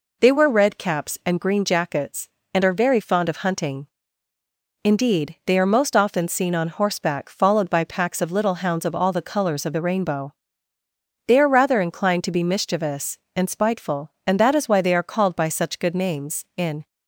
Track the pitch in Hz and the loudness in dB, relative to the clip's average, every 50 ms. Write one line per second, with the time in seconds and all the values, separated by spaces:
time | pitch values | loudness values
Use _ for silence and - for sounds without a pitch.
0 | _ _ _ _ 226 247 277 285 302 302 233 214 202 208 - - - 190 156 147 | _ _ _ _ 4 4 6 6 4 4 6 4 2 2 0 -4 -4 -4 -4 -4
1 | - - - - _ 175 180 170 - 190 202 202 196 - 185 170 175 - - 151 | -4 -8 -12 -4 _ -2 -2 0 0 0 0 0 0 0 0 -2 -2 -2 -4 -4
2 | 139 - - - - _ _ _ _ _ - 190 190 190 180 175 226 269 269 220 | -4 -4 -10 -14 -14 _ _ _ _ _ -2 2 2 2 2 2 2 2 2 0
3 | - - 190 175 175 165 156 - - 190 190 - 175 147 135 135 143 _ _ _ | 0 0 0 0 0 -2 -4 -2 -2 -4 -2 -2 -4 -6 -6 -8 -12 _ _ _
4 | _ _ _ _ _ _ _ _ _ _ _ _ _ _ _ _ _ 208 214 202 | _ _ _ _ _ _ _ _ _ _ _ _ _ _ _ _ _ 2 2 2
5 | 254 247 202 165 170 - - _ _ - 185 185 185 196 208 240 285 - - 214 | 2 0 0 0 -2 -4 -10 _ _ 0 2 2 2 4 2 2 2 2 2 2
6 | 202 202 - 180 170 170 - - 190 180 175 165 165 165 - - 208 208 - - | 2 2 0 -2 -4 -2 -4 -4 -2 -2 0 -2 -2 -4 -2 -2 -2 -2 -2 -4
7 | - 165 143 139 - - - - 196 190 208 214 196 - - 165 165 - - - | -4 -4 -4 -4 -10 -12 -4 0 2 2 4 2 0 0 0 -2 -2 -2 -4 -6
8 | 180 175 - - 175 160 175 202 208 202 180 170 185 180 170 165 - 170 170 170 | -4 -4 -2 -4 -4 -2 -2 -2 0 -2 -2 -2 -2 -2 -2 -2 -4 -4 -2 0
9 | 180 190 175 180 - - - 214 196 180 147 143 - 160 143 165 160 175 185 190 | -2 0 0 -2 -6 -4 -4 -2 0 0 -2 -2 -6 -4 -4 -2 -2 -2 -2 -2
10 | 185 160 143 139 139 143 _ _ _ _ _ _ _ _ _ _ _ _ _ _ | -2 -4 -4 -6 -8 -10 _ _ _ _ _ _ _ _ _ _ _ _ _ _
11 | _ _ _ _ _ - 233 269 294 285 269 247 269 277 262 214 180 170 - - | _ _ _ _ _ 4 4 6 6 6 4 4 4 4 2 0 0 -2 -2 -2
12 | 202 190 175 180 - - 165 175 170 175 180 208 - - 185 160 170 147 139 143 | 0 0 0 0 -2 -2 -2 0 0 0 -2 -2 -2 -4 -4 -4 -4 -4 -4 -6
13 | - - - _ _ _ _ 180 185 185 - _ 214 220 233 - - - 147 143 | -8 -10 -10 _ _ _ _ -2 -2 -2 -2 _ -2 -2 -2 -4 -4 -6 -6 -6
14 | 151 - _ _ _ - 190 196 214 254 285 302 - - 214 196 175 180 180 175 | -6 -12 _ _ _ -2 2 4 4 4 4 0 2 2 2 2 2 2 0 0
15 | 175 - - 226 208 190 170 - 160 160 - - 175 - - _ - 175 170 180 | -2 -2 -2 0 0 0 0 -2 -2 -2 -2 -4 -4 -4 -4 _ -4 -2 0 0
16 | 185 190 160 143 139 151 - - - _ _ - 180 165 151 151 151 _ _ _ | -2 -2 -4 -4 -6 -8 -8 -10 -10 _ _ -6 -4 -4 -4 -8 -10 _ _ _
17 | _ | _